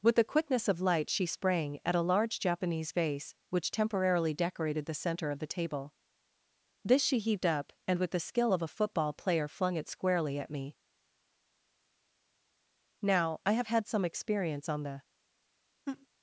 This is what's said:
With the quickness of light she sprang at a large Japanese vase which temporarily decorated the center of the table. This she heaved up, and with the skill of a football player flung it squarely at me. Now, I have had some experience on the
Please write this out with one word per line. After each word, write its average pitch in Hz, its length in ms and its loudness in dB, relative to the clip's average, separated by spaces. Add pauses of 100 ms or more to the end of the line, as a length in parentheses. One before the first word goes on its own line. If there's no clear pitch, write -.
With 226 120 6
the 233 80 6
quickness 269 440 0
of 175 140 0
light 175 300 2
she 180 160 0
sprang 165 580 -2
at 175 100 0
a 175 60 4
large 190 380 0
Japanese 170 520 -2
vase 151 440 -2 (160)
which 180 180 0
temporarily 185 640 2
decorated 156 540 -2
the 156 80 -4
center 165 340 -2
of 143 80 -2
the 147 160 -6
table. 147 400 -4 (920)
This 254 200 4
she 247 160 0
heaved 208 260 0
up, 151 260 0 (160)
and 180 120 2
with 180 100 0
the 180 100 0
skill 240 320 0
of 170 120 2
a 160 40 -2
football 151 460 -2
player 165 340 0
flung 180 280 -2
it 160 120 -4
squarely 165 520 0
at - 100 -6
me. 139 280 -8 (2250)
Now, 175 460 0
I 196 60 2
have 226 160 0
had 226 200 0
some 196 160 0
experience 170 640 -2
on 151 140 -2
the 139 220 -8 (1200)